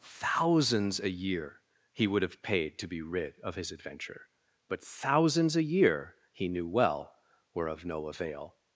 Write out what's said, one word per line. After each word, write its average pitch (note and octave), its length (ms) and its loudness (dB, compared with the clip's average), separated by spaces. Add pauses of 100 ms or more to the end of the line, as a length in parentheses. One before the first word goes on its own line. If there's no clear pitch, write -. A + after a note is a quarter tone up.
Thousands B2 960 2
a G2+ 120 -2
year F2+ 500 -4 (320)
he A2 140 2
would G2 160 2
have - 180 -6
paid E2 380 -2
to G2 80 -8
be E2 160 -8
rid E2 380 -4
of F#2+ 120 -8
his F2+ 180 -8
adventure; - 580 -14 (380)
but - 160 -6
thousands D#3 720 2
a E3 60 2
year, D3 540 2 (180)
he F#2+ 140 -4
knew F2 180 -2
well, E2+ 480 2 (400)
were E2 140 -2
of D#2+ 180 -6
no D#2 220 -4
avail. D2+ 480 -8 (200)